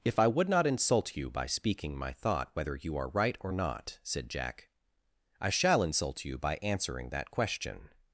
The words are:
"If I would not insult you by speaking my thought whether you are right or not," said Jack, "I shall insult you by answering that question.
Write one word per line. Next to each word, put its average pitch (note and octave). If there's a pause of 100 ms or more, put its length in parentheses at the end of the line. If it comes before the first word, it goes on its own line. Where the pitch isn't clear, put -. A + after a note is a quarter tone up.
"If A#2
I A2+
would D#3+
not F3
insult B2
you C2+
by B1+
speaking D2+
my C2+
thought C#2+
whether D2
you D2+
are C2+
right G#2
or F#2+
not," F2+
said -
Jack, B1 (720)
"I G2+
shall D#3
insult D2
you C2+
by C#2+
answering C2+
that C#2
question. - (240)